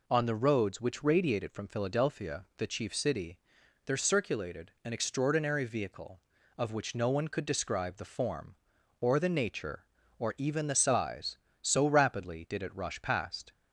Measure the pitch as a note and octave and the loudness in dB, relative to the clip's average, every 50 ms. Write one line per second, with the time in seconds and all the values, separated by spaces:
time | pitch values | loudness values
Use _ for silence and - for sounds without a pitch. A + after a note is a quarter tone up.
0 | _ _ B2+ A#2+ A#2+ A#2 A2+ G#2+ A#2+ C#3+ D3 B2+ A2 G2 - - A2+ A#2+ - - | _ _ 2 2 4 2 0 2 4 6 6 6 4 2 0 -2 -4 -4 -4 0
1 | - D3 D#3 F#3 F#3 D3 A2 G2 F2+ - - - G2+ F#2+ - A2 G2+ F#2+ F#2 A2+ | 2 4 4 4 4 2 0 0 -2 -6 -8 -10 -12 -6 -4 -4 -4 0 2 2
2 | C3 D3 - - G#2+ D#2+ C#2+ - - _ _ - A2+ - - - A2+ G2 - - | 2 0 0 -6 -8 -8 -8 -8 -10 _ _ -8 -6 -6 -4 -6 -6 -4 -4 -2
3 | - D3 C3+ A2 F2 E2 F#2 _ _ _ _ _ _ _ _ _ _ - C3+ C3 | -2 0 -2 -2 -6 -8 -12 _ _ _ _ _ _ _ _ _ _ -4 -4 0
4 | - - G3 G3+ G3 - D3 A2 F#2 F2 E2+ E2+ E2 - _ _ _ A#2 A#2 - | 2 2 2 2 2 0 -4 -4 -4 -6 -8 -12 -14 -16 _ _ _ -8 -4 -4
5 | - - - C3+ B2+ C#3 D3 D#3+ D3+ D3 D3 D3 C3 A2+ A2 A2+ G2 F#2 - - | -4 -2 0 2 2 2 2 2 0 0 -2 -2 -4 -2 -2 -4 -4 -4 -8 -12
6 | E2+ - G2 - _ _ _ _ _ _ _ - B2 G#2+ G#2+ A2 - - - A#2+ | -14 -14 -16 -20 _ _ _ _ _ _ _ -4 -4 -2 -2 -4 -6 -4 -2 0
7 | A#2 B2 C3+ C#3+ D#3 D#3 - D#3+ D#3 - C#3 - - - A2+ F#2 F2+ F2+ F#2 - | 2 2 2 2 0 0 -4 -4 -2 -2 -2 -2 -2 -2 -2 -2 -2 -4 -6 -10
8 | F#2 - - - B2+ A2 E2+ D2 - - - _ _ _ _ _ _ _ _ _ | -14 -10 -4 -2 -2 -2 -2 -6 -10 -14 -20 _ _ _ _ _ _ _ _ _
9 | A#2+ A#2+ C3 D3 E3 F3+ F3 D3+ A#2+ G2 - - - D#2 - - _ _ _ _ | 2 4 4 4 4 2 2 2 0 0 -4 -6 -8 -8 -10 -10 _ _ _ _
10 | _ _ _ _ A#2+ A2+ - - C3+ D3+ D3 D#3 D3+ D3 C3+ - - C3+ B2 G#2 | _ _ _ _ -4 -4 -2 -2 -2 -2 0 0 -2 0 2 2 4 4 4 2
11 | E2+ C2 A#1 C#2 - - - _ _ _ _ _ - - - C3+ C#3+ D3+ C#3+ D3 | 2 -2 -6 -8 -8 -10 -10 _ _ _ _ _ -2 0 4 4 4 6 8 6
12 | C#3 B2+ - G#2 F2+ F2 E2 E2 E2 _ G#2 G2 F#2+ F2 - F#2 F#2 E2+ - - | 6 6 2 -4 -6 -6 -10 -10 -6 _ -4 -4 -4 -6 -6 -6 -6 -6 -6 -6
13 | - - B2 F#2 D#2+ - - - - - _ _ _ _ | -2 -2 0 0 -2 -4 -10 -14 -14 -18 _ _ _ _